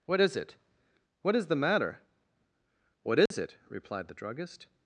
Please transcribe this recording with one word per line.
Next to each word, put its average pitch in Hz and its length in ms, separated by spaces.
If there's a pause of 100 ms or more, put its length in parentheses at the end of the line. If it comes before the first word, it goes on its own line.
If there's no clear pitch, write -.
"What 185 160
is 196 140
it? 87 200 (640)
What 208 140
is 233 100
the 160 100
matter?" 143 460 (1000)
"What 113 160
is 202 180
it?" - 200 (120)
replied 95 380
the 87 80
druggist. 131 500 (200)